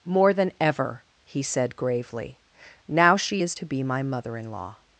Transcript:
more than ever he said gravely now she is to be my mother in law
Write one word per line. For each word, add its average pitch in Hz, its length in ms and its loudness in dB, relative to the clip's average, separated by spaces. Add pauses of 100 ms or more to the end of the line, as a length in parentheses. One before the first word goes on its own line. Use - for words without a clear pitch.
more 190 280 4
than 185 260 2
ever 135 440 0 (200)
he 139 200 -6
said 127 320 -2
gravely 123 640 -6 (480)
now 170 300 6
she 196 260 -2
is 175 140 -2
to - 120 -10
be 135 160 -2
my 131 200 -2
mother 123 340 -6
in 113 140 -10
law 98 260 -10 (240)